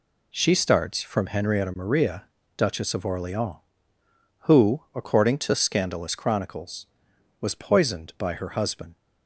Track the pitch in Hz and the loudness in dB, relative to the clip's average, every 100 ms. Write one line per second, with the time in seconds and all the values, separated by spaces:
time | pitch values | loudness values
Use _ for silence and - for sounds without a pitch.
0 | _ _ _ - - 180 - 98 87 - | _ _ _ -2 0 0 4 2 2 -10
1 | - - 95 104 104 104 95 90 95 147 | -4 -4 -2 -2 0 0 -2 -6 -2 0
2 | 117 85 - _ _ - 104 - 104 98 | 0 -2 -14 _ _ -2 -2 -2 -6 -4
3 | 95 92 90 101 113 73 _ _ _ _ | -4 -4 -4 -4 -6 -8 _ _ _ _
4 | _ _ _ _ - 151 104 135 _ 127 | _ _ _ _ 6 8 8 2 _ -14
5 | - 113 107 143 - - - 107 92 87 | 2 4 4 0 -2 -2 0 -2 -4 -6
6 | 85 - 123 104 92 80 82 - - _ | -8 -6 -2 -2 -4 -10 -12 -16 -18 _
7 | _ _ _ _ 107 - - 202 139 87 | _ _ _ _ -6 -6 4 4 4 -4
8 | 82 _ 92 85 92 113 104 - 85 87 | -12 _ -6 -6 -6 -4 -4 -6 -16 -18
9 | _ _ | _ _